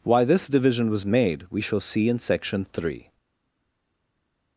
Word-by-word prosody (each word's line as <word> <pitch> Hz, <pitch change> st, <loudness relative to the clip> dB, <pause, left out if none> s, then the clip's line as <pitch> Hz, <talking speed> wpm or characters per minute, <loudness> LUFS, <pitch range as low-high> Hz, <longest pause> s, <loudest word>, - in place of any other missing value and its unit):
Why 120 Hz, +1 st, +4 dB
this 165 Hz, +9 st, +3 dB
division 130 Hz, -4 st, +2 dB
was 105 Hz, -2 st, -3 dB
made 115 Hz, -3 st, 0 dB
we 100 Hz, -, -4 dB
shall 105 Hz, -1 st, -2 dB
see 110 Hz, +4 st, +1 dB
in 120 Hz, -, 0 dB
section 100 Hz, -4 st, -1 dB
three. -, -, -7 dB
115 Hz, 145 wpm, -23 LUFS, 105-125 Hz, -, Why